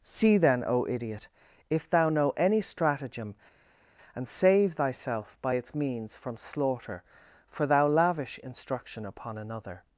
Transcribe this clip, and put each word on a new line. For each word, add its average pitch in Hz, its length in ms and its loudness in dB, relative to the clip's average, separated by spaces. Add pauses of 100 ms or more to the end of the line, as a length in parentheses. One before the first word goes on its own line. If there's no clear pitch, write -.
See, 214 340 4
then, 135 280 4
O 123 220 0
idiot! 113 400 -6 (440)
if 156 180 -2
thou 165 200 4
know 151 260 2
any 196 240 2
stratagem, 139 760 -2 (800)
and 127 140 -6
save 190 460 4
thyself 127 640 -4
by 127 140 -2
its 123 200 -4
means 127 440 -4
from 123 180 -10
slaughter, 123 680 -4 (460)
for - 180 -2
thou 143 220 4
lavish 156 520 0
instruction 123 680 -8
upon 107 320 -12
another. 107 480 -10 (120)